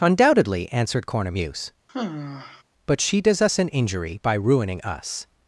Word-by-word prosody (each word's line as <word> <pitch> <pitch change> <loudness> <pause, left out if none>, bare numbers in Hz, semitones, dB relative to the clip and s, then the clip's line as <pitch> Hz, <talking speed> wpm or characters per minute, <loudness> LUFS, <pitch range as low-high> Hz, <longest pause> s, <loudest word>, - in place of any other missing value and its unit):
"Undoubtedly," 170 - +5
answered 120 +1 -1
Cornemuse, 90 - -5 1.2
"but 145 -2 +1
she 200 0 +3
does 210 -1 +3
us 210 -2 +4
an 185 -2 +2
injury 100 - -3
by 110 - +1
ruining 105 -4 +1
us." - - -7
120 Hz, 130 wpm, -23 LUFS, -, 1.2 s, Undoubtedly